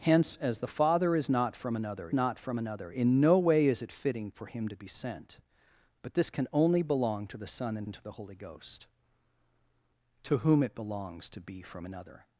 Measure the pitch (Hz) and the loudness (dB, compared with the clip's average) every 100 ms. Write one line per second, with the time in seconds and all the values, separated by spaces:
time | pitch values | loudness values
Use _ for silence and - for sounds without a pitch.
0 | 165 165 160 - 139 113 123 - 151 170 | 6 4 4 -2 -4 -2 -6 2 2 4
1 | 175 165 139 127 120 - 127 113 107 98 | 2 2 2 2 0 -4 -4 -4 -4 -6
2 | 85 135 127 - - 120 113 104 90 104 | -2 0 0 -2 -6 -4 -4 -8 -8 0
3 | 123 131 151 185 170 156 143 120 117 - | 4 6 6 6 6 4 4 2 -6 -4
4 | 143 117 104 - 104 120 107 101 98 - | -4 -4 -8 -10 -12 -6 -6 -6 -12 -10
5 | 127 85 - - _ _ _ _ _ _ | -10 -10 -16 -20 _ _ _ _ _ _
6 | - - 160 - 127 147 165 175 151 139 | -4 -2 0 -2 0 4 4 4 2 2
7 | 117 104 104 113 104 - 120 107 104 98 | 2 0 -6 -10 -10 -6 -4 -4 -6 -10
8 | 107 101 101 95 98 78 - - - _ | -12 -12 -14 -14 -14 -12 -12 -12 -16 _
9 | _ _ _ _ _ _ _ _ _ _ | _ _ _ _ _ _ _ _ _ _
10 | _ _ - 135 156 151 127 - 107 104 | _ _ -2 2 4 4 4 -4 -6 -6
11 | 95 85 - - 87 95 85 90 87 92 | -6 -10 -12 -12 -12 -14 -14 -12 -10 -12
12 | 87 - _ | -14 -20 _